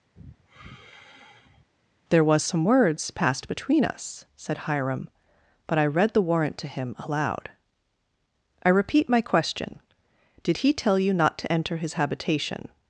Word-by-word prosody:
"There 165 -2 +6
was 155 0 +4
some 165 -2 0
words 200 - +3
passed 130 0 -1
between 300 +3 +1
us," - - -6
said 155 -1 -7
Hiram, 135 -3 -4 0.6
"but 165 - -1
I 150 - +4
read 180 +9 +1
the 215 - +5
warrant 165 -4 0
to 155 - -8
him 130 -5 -8
aloud." 150 -1 -4 1.1
"I 180 - +5
repeat 200 +11 +3
my 240 -1 +4
question; 170 -8 -2 0.6
did 170 - 0
he 275 +2 +4
tell 200 -9 +1
you 190 +1 +2
not 160 -5 +2
to - - -4
enter 165 0 -1
his 160 -1 -5
habitation?" 150 0 -3
165 Hz, 140 wpm, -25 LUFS, 150-195 Hz, 1.1 s, There